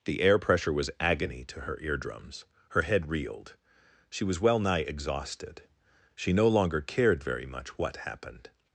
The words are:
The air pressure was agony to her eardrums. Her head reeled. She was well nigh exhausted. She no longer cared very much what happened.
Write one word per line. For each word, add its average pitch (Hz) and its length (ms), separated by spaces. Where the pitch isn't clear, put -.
The - 160
air 98 180
pressure 90 340
was 71 180
agony 76 440
to - 160
her 69 200
eardrums. 67 640
Her 85 140
head 85 260
reeled. 57 460
She - 160
was 90 160
well 117 180
nigh 92 240
exhausted. 71 800
She - 200
no 107 140
longer 90 340
cared 101 420
very 62 220
much - 320
what 80 200
happened. - 520